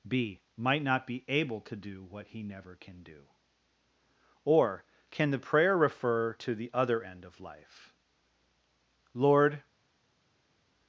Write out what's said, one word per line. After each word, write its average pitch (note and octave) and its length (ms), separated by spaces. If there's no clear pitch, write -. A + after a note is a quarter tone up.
B. G#2+ 340
might C3 260
not C3 220
be B2 220
able C3 340
to - 140
do G2 280
what G2 240
he A2 160
never F#2+ 320
can F2+ 280
do. D#2 200
Or C#3 380
can D3+ 200
the C3+ 80
prayer E3+ 380
refer A#2 560
to A#2+ 220
the A2 180
other B2 320
end F2+ 200
of F2+ 160
life? D2+ 540
"Lord C#3+ 480